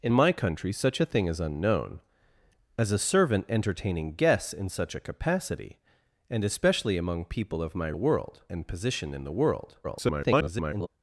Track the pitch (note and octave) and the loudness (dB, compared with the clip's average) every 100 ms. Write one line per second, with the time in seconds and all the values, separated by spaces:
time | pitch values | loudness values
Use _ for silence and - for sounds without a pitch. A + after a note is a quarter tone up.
0 | A#2+ B2 D#3+ F3 F#2 D2+ F#2 G#2+ C3 - | 4 6 6 4 0 0 -4 0 0 2
1 | E3 A#2 F2+ E2 D#2+ D2 G2+ F#2 G1+ F2+ | 0 2 0 0 -2 0 2 2 -2 -12
2 | _ _ _ _ _ _ _ - G#2+ G2+ | _ _ _ _ _ _ _ -2 0 0
3 | - F#3+ E3+ G2+ - A2+ G#2 F2+ G2+ E2+ | 4 4 4 2 2 0 0 -2 -2 -2
4 | D#2 D#2+ D#3+ G#2+ - - G2 - E2+ - | -4 2 4 4 0 -8 -6 -4 -6 -6
5 | - - D#3+ F3+ - - G1+ - _ _ | -10 -4 -2 -2 -2 -6 -6 -18 _ _
6 | _ _ _ A#2 G2+ - F3+ F#3+ A2+ F2+ | _ _ _ -2 -2 2 2 2 0 0
7 | F2 E2+ E2+ - G#2 D#2+ E2 F2+ D#2+ D#2 | 0 -2 -4 -6 -4 -4 -4 -2 -4 -2
8 | C3 G#2+ - - _ F2 D2+ F2 A#2 B2 | 0 0 -2 -16 _ -8 -6 -4 -4 -4
9 | D2+ C#2 C#2 F2+ D3+ E2 - - - - | -6 -8 -6 0 0 0 -6 -10 -10 -2
10 | - D2+ D2 C3+ D#2+ G2 D#2 G2+ - _ | -2 0 2 2 2 -4 -4 -4 -6 _